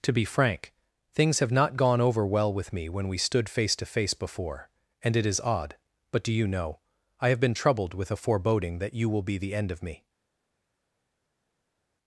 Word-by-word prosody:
To 135 - +2
be 120 -3 +2
frank, - - +1 0.4
things 155 -2 +4
have 140 -4 +1
not 135 +1 +3
gone 125 -3 +5
over 120 -3 +3
well 105 +1 +2
with 95 -3 -6
me 85 -4 -6
when 100 +2 -4
we 95 -1 -4
stood 115 +5 +2
face 105 +1 +1
to - - -7
face - - 0
before, - - -8 0.3
and 115 -1 +1
it 115 -2 +3
is 100 -3 +2
odd, 90 -11 -2 0.4
but - - 0
do 115 - -1
you 110 -1 +1
know, 90 -5 -4 0.4
I 125 - +3
have 130 -1 +3
been 130 -2 +3
troubled 100 -4 +1
with 95 +1 -6
a 105 - -1
foreboding 100 -5 0
that 100 +5 -5
you 115 -1 0
will 105 -1 0
be 100 +1 -3
the 100 +1 -5
end 105 -3 -2
of 90 - -10
me. 80 -4 -11
105 Hz, 205 wpm, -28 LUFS, 95-120 Hz, 0.4 s, gone